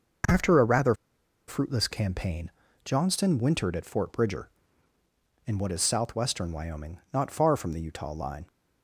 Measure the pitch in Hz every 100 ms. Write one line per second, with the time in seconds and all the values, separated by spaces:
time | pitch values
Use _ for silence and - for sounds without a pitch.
0 | _ _ - 180 - 160 113 120 131 110
1 | _ _ _ _ - - 139 123 - -
2 | 101 92 95 82 82 _ _ _ - 135
3 | 185 - 196 139 123 160 95 82 - 110
4 | 87 - 113 69 - _ _ _ _ _
5 | _ _ _ _ - 101 98 87 - 113
6 | 120 117 120 - 85 80 80 78 76 -
7 | _ 135 139 - 160 143 87 80 80 -
8 | 71 78 69 71 80 _ _ _